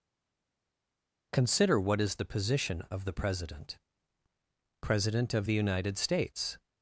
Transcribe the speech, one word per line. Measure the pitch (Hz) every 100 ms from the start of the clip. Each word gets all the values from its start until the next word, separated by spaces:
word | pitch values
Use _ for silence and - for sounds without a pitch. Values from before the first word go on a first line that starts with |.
| _ _ _ _ _ _ _ _ _ _ _ _ _
Consider | - 123 - 202 123
what | 95 104
is | 104 -
the | 101
position | 110 101 143 - 82 -
of | 98
the | 95
President | - 101 90 85 78 - - _ _ _ _ _ _ _ _ _ _
President | - 107 101 113 123
of | 113
the | 104
United | 107 104 92 98 98
States. | - 180 - - - - _ _